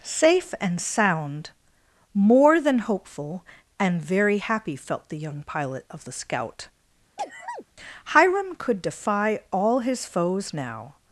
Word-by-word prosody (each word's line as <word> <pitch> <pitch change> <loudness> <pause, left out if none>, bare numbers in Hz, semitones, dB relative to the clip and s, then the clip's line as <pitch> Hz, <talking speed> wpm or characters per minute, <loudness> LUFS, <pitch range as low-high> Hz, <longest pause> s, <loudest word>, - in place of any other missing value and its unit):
Safe 350 +3 +3
and 175 -4 -3
sound, 160 -8 -1 0.6
more 260 +11 +7
than 290 -6 +2
hopeful, 185 -6 -7 0.3
and 180 -4 0
very 205 +5 +2
happy 210 -7 -3
felt - - -8
the 160 - -10
young 150 -1 -10
pilot 140 -4 -7
of - - -16
the - - -14
Scout. - - -7 1.4
Hiram 365 +4 +4
could 240 - -3
defy 210 +6 -2
all 220 +8 +1
his 255 0 -3
foes 185 +2 -3
now. 120 -8 -10
200 Hz, 125 wpm, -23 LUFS, 160-245 Hz, 1.4 s, more